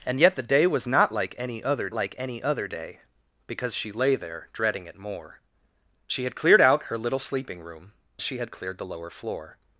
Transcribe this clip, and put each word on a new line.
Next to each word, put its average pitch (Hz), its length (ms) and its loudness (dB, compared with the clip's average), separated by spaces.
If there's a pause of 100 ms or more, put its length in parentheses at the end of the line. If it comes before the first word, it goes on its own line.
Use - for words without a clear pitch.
And 131 140 -2
yet 170 160 6
the 131 80 -4
day 135 220 4
was 151 220 2
not 139 240 4
like 104 260 -2
any 120 260 -6
other 123 300 -2
like 104 240 -2
any 127 240 -6
other 123 240 -2
day, 87 340 -8 (460)
because - 280 -4
she - 180 -4
lay 127 240 2
there 82 360 -10
dreading 101 340 -2
it 82 120 -16
more. 98 420 -10 (680)
She - 180 -4
had 127 120 -4
cleared 180 240 6
out 143 240 6
her 117 140 -6
little 120 200 -2
sleeping 131 420 -6
room, 82 320 -14 (300)
she 127 160 -4
had 120 140 -6
cleared 95 260 -8
the 98 80 -6
lower 85 240 -8
floor. 85 480 -8 (220)